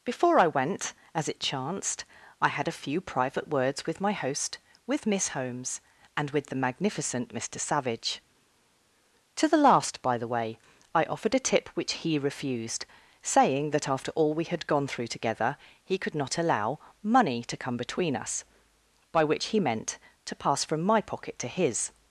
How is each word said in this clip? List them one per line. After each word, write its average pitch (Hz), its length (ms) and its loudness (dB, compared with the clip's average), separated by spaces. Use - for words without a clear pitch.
Before 320 360 4
I 185 80 8
went, 143 460 0
as 160 160 -2
it - 100 -8
chanced, - 640 -4
I 151 60 4
had 143 200 0
a 165 120 -6
few 147 220 -2
private - 480 -2
words 135 360 0
with 165 160 -4
my 202 120 0
host, - 440 -4
with 277 180 -2
Miss 196 240 0
Holmes, 127 500 -6
and 147 140 -2
with 147 160 -2
the - 80 -6
magnificent 127 800 -2
Mister 117 240 -8
Savage. 127 600 -2
To - 120 4
the 302 140 6
last, 208 400 6
by 123 160 2
the 117 100 -4
way, 113 300 -2
I 160 80 6
offered - 320 0
a 262 100 0
tip - 300 2
which - 180 -4
he 160 240 -2
refused, 131 680 -4
saying 151 500 4
that 147 160 0
after 135 280 -2
all 156 180 4
we 160 120 -2
had 170 200 -6
gone 143 220 2
through 120 200 -6
together 113 480 -2
he 190 140 -2
could - 160 -6
not 143 240 -2
allow 139 400 0
"money 202 400 4
to - 140 -8
come 123 200 -4
between 139 380 -2
us," - 280 -6
by 165 120 4
which - 300 0
he 220 60 2
meant, 123 400 -2
to - 100 -8
pass - 300 0
from 156 160 -2
my 208 200 4
pocket - 360 -10
to 127 100 -8
his. 131 440 0